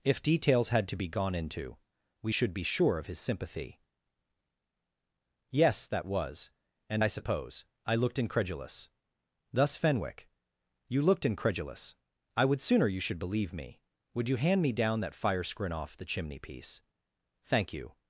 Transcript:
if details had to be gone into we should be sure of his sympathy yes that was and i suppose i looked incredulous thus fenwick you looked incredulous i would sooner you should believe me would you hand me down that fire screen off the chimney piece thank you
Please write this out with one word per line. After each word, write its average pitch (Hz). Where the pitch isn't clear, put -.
if 139
details 143
had 110
to -
be 92
gone 95
into 76
we 107
should 107
be 90
sure 104
of 78
his -
sympathy 82
yes 143
that 95
was 82
and 107
i 107
suppose 82
i 113
looked 120
incredulous 90
thus 139
fenwick 113
you 131
looked 170
incredulous 92
i 123
would 135
sooner 208
you 95
should 90
believe 95
me 65
would 120
you 131
hand 175
me 143
down 110
that 87
fire 95
screen 92
off 78
the -
chimney 76
piece -
thank 107
you 64